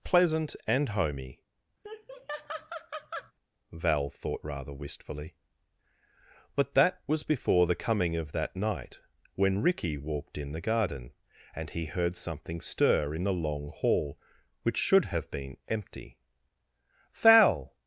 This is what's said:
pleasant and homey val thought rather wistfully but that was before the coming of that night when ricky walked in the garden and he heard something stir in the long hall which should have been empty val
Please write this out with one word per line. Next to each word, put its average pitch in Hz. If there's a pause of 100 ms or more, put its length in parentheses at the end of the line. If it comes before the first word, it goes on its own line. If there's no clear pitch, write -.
pleasant 160 (120)
and 127
homey 71 (2250)
val 80
thought -
rather 71
wistfully 73 (1200)
but -
that 156
was 151
before 92
the 87
coming 92
of 78
that -
night 92 (340)
when 98
ricky 98
walked 73
in 71
the 78
garden 80 (420)
and 78
he 82
heard 87
something 82
stir 82
in 85
the 98
long 76
hall 87 (440)
which -
should 190
have -
been 67 (120)
empty 65 (960)
val 151 (120)